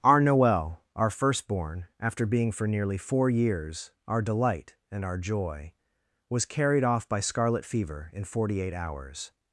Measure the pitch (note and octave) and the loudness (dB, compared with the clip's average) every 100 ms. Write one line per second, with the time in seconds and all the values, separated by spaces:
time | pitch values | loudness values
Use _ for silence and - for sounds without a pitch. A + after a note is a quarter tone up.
0 | C3 C#3+ C#3+ C#3 B2 F#2+ D#2+ E2+ _ - | 8 8 6 6 6 4 0 -8 _ 0
1 | A2 - C3+ C3 - G2 D#2 F2 F2 _ | 0 2 0 0 -2 -4 -4 -8 -12 _
2 | A2+ - A2+ A#2+ A#2 - A2 G#2 G2+ G2 | -6 -2 0 2 0 0 -2 0 0 -2
3 | - C3 C3 A#2 A#2 F2+ D#2 E2 - _ | -2 2 2 4 2 0 -4 -10 -14 _
4 | - A2+ A2 A2 B2 E2+ - _ _ G2+ | -4 -2 0 0 0 -2 -8 _ _ -6
5 | F#2+ F2+ F2 G#2+ F2 D2 D#2 _ _ _ | -4 -4 -4 -2 -4 -6 -14 _ _ _
6 | _ _ _ B2 - - C#3+ C#3+ B2 A#2 | _ _ _ -4 -4 -2 2 2 2 0
7 | - G#2 - - A#2 A#2 - A#2 E2+ D2 | -2 -4 -2 -2 0 -2 -2 -4 -4 -8
8 | D#2+ G2 G2 A#2 G#2+ G2 F#2 F2 E2+ C#2+ | -10 -10 -6 -4 -2 -2 -4 -6 -8 -8
9 | C2+ C#2 - _ _ | -12 -14 -16 _ _